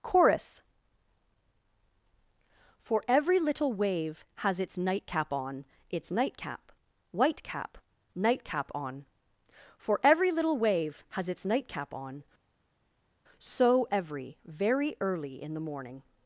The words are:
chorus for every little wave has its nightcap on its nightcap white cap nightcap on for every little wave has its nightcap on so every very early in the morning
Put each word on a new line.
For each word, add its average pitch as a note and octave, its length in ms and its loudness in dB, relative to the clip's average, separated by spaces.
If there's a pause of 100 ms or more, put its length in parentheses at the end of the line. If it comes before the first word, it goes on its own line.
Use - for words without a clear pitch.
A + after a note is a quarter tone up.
chorus - 600 4 (2250)
for A3 280 -2
every D4+ 320 4
little D4 340 0
wave F3+ 520 -2 (120)
has F#3+ 220 0
its - 180 -4
nightcap F3+ 540 -2
on C3+ 340 -4 (240)
its E3 200 -6
nightcap - 640 -4 (400)
white C4+ 320 0
cap - 340 -10 (380)
nightcap F#3 580 -2
on C#3 320 -8 (720)
for - 260 0
every E4 280 6
little D#4+ 260 0
wave F3+ 520 0
has F3+ 200 -4
its - 160 -6
nightcap F#3+ 480 -4
on C3+ 300 -10 (1160)
so B3 520 4
every D3+ 540 -4
very A#3 560 0
early D#3+ 400 -4
in D3+ 140 -6
the D#3 60 -4
morning C3+ 420 -8 (220)